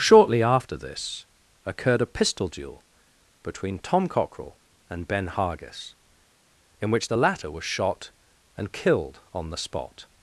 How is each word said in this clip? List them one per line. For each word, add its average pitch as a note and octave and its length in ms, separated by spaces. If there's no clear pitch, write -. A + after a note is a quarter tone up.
Shortly D3 400
after A#2+ 340
this - 500
occurred A#2+ 380
a A#2+ 60
pistol - 400
duel C#2 360
between F#2+ 340
Tom F#3 300
Cockrell - 500
and E2+ 180
Ben G2 200
Hargis, - 680
in G#2+ 100
which A2 160
the A2+ 100
latter D3 360
was D#2+ 120
shot - 480
and G2 160
killed F2 480
on E2 160
the D#2+ 80
spot. - 480